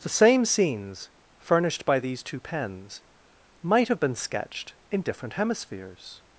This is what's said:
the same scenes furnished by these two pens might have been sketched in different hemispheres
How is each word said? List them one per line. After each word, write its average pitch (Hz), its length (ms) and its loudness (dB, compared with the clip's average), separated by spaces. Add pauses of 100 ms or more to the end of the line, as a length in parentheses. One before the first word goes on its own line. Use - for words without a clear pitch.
the - 80 -6
same 240 360 6
scenes 107 640 -2 (300)
furnished 170 460 2
by 139 140 4
these 127 240 -6
two - 160 -10
pens 98 600 -8 (600)
might 226 260 4
have 220 120 0
been 131 160 0
sketched - 580 -8 (160)
in 196 120 -2
different 110 320 -6
hemispheres 98 880 -6 (160)